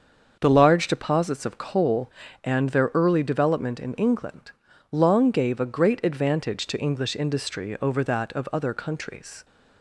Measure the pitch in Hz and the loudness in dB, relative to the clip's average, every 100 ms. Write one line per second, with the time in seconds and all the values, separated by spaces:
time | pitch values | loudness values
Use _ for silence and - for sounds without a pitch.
0 | _ _ _ _ 147 139 147 170 - - | _ _ _ _ 4 8 8 6 0 -4
1 | - 156 170 139 117 - - 196 156 113 | 0 0 0 -4 -6 -8 -4 0 2 0
2 | 135 - - - 127 131 135 135 131 165 | -4 -16 -20 -10 -2 0 2 2 2 2
3 | 175 170 143 139 147 156 127 120 127 - | 2 2 0 2 2 2 -2 -6 -8 -2
4 | 226 233 - - - _ _ _ _ 151 | 0 0 -4 -14 -20 _ _ _ _ 2
5 | 165 208 262 185 123 123 127 123 180 240 | 4 6 4 2 0 -2 -4 2 2 2
6 | 175 139 139 151 120 98 - - 147 135 | -2 0 0 0 -2 -6 -6 -4 -4 -2
7 | 127 - 147 143 - - 95 107 139 131 | -4 -4 -4 -4 -6 -8 -8 -4 -2 -2
8 | 131 117 113 135 131 156 143 113 - 156 | -2 -2 -4 -6 -6 -4 -4 -4 -6 -8
9 | - - - - - _ _ _ | -8 -14 -18 -20 -20 _ _ _